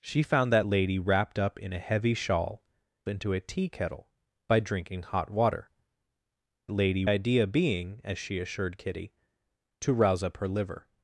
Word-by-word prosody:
She 155 - +1
found 130 -4 +3
that 110 -2 +6
lady 95 -2 +2
wrapped 95 +3 +1
up 100 0 -1
in 95 -2 -8
a 90 - -5
heavy 110 +5 +1
shawl, 110 - -1 0.4
into 100 0 -3
a 95 - 0
tea 185 - -3
kettle - - -7 0.4
by 115 -1 +6
drinking 95 -3 -5
hot - - -3
water, - - +1 1.0
lady 95 -2 +2
idea 105 +3 +4
being, 100 - 0
as 95 -3 -5
she 95 0 -5
assured 90 +1 -5
Kitty, - - -8 0.7
to 140 - +2
rouse 100 -6 +4
up 90 -2 -4
her 95 - -3
liver. 95 -3 -4
100 Hz, 165 wpm, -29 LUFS, 95-110 Hz, 1.0 s, that